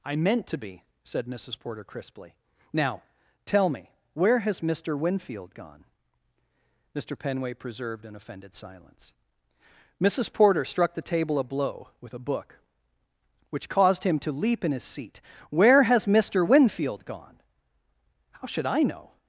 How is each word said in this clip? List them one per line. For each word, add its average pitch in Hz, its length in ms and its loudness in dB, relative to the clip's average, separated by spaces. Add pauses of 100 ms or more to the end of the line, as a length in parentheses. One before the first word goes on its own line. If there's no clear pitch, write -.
"I 143 120 -4
meant 190 320 0
to 160 100 -4
be," 101 260 -12 (200)
said 120 240 -4
Missus 123 280 -10
Porter 110 280 -10
crisply. 98 520 -16 (380)
"Now. 135 300 -2 (400)
Tell 196 260 2
me. 110 220 -6 (220)
Where 208 260 2
has 196 240 -2
Mister 160 320 -2
Winfield 143 600 -4
gone?" 78 300 -18 (1080)
Mister 143 220 -6
Penway 131 380 -4
preserved 113 520 -10
an 104 100 -14
offended 98 380 -16
silence. - 600 -18 (840)
Missus 202 300 0
Porter 196 340 4
struck 170 300 0
the 165 80 -6
table 156 380 -2
a 135 40 -2
blow 131 460 -6 (120)
with 117 120 -14
a 123 60 -12
book 123 400 -6 (920)
which - 200 -6
caused 190 340 4
him 160 160 2
to - 120 -4
leap 208 320 -2
in 160 80 0
his 131 120 -4
seat. - 380 -12 (280)
"Where 240 340 8
has 226 240 4
Mister 202 380 4
Winfield 180 600 4
gone?" - 360 -14 (880)
"How - 140 -14
should 135 200 -4
I 226 180 0
know?" 95 280 -4 (160)